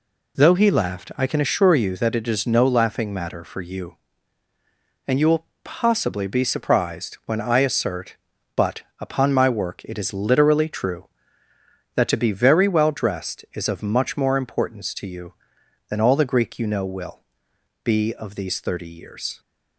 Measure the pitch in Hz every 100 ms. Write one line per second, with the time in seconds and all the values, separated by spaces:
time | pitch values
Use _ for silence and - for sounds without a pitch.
0 | _ _ _ - 151 180 208 143 90 92
1 | - - 131 147 139 - 190 151 98 92
2 | 117 113 113 107 123 117 131 123 113 -
3 | 107 98 87 85 85 95 87 92 87 _
4 | _ _ _ _ _ _ _ _ _ _
5 | - 135 156 165 _ _ - - 233 226
6 | - 101 98 123 127 139 - 117 85 85
7 | - - - 107 113 123 135 - - 90
8 | 92 - _ _ _ - 92 - _ _
9 | - - 139 135 131 113 90 - - 110
10 | 95 98 107 131 147 151 156 - 95 87
11 | - _ _ _ _ _ _ _ _ -
12 | 120 113 117 98 127 160 196 175 156 147
13 | 113 85 - - - - - 95 104 117
14 | 131 - 135 135 127 - 90 104 - -
15 | 98 90 87 _ _ _ _ _ _ 107
16 | 113 143 135 127 113 - 110 101 95 95
17 | 90 - _ _ _ _ _ _ - 107
18 | 107 - 104 104 95 - - 87 85 85
19 | 95 - - - _ _ _